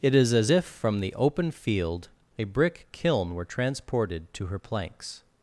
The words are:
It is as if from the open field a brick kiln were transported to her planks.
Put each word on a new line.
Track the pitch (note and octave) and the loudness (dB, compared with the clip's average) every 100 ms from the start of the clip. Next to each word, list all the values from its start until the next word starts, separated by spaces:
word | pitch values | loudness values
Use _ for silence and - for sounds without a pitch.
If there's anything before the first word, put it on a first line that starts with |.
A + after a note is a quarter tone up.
It | C#3 | 6
is | C3+ A#2+ | 4 6
as | A#2 G#2+ | 4 4
if | F3+ | 2
from | - - A2+ G2+ | 2 -4 -2 0
the | F#2+ | -2
open | - C3+ E3 E3+ | 0 0 0 -4
field | - - G2+ E2+ F2 - _ _ - | -4 -2 0 0 -4 -10 _ _ -8
a | |
brick | G#2 G2+ E3 - - | -4 2 0 0 -20
kiln | - E3+ B2+ F2 | -4 0 0 -2
were | F2 | -6
transported | F2 - B2+ C#3 - B2 G#2 E2 E2 | -6 -4 -4 -4 -4 -2 -2 -4 -10
to | - F#2 | -10 -6
her | F#2+ | -6
planks. | - G#2+ E2 - - - _ _ | -6 -6 -6 -10 -16 -16 _ _